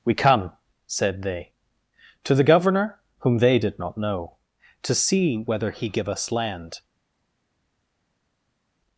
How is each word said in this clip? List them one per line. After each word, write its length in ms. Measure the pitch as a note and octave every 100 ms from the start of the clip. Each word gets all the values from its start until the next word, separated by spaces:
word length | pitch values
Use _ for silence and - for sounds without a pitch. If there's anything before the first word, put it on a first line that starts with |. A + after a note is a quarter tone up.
"We 120 | -
come," 380 | A2 C#3 B2 F#2 _ _ _ _
said 340 | - G#2 F#2+
they, 300 | F#2+ F2 - _ _ _ _ _ - _
"to 100 | -
the 100 | C#3
governor," 560 | C#3 F3 F#3 F#3+ G#3+ - _ _
whom 180 | C3+ A#2
they 220 | B2 B2
did 200 | G#2+ -
not 180 | F2 -
know, 400 | G#2+ F#2+ E2+ _ _ _ _ _
"to 120 | -
see 420 | B2+ - F#3+ F3 A2
whether 340 | A2+ A2 G#2+
he 180 | - A2+
give 180 | A2+ G2
us 240 | F#2+ -
land." 480 | A#2 A2+ F2+ E2 - _ _ _ _ _ _ _ _ _ _ _ _ _ _ _ _ _ _ _ _ _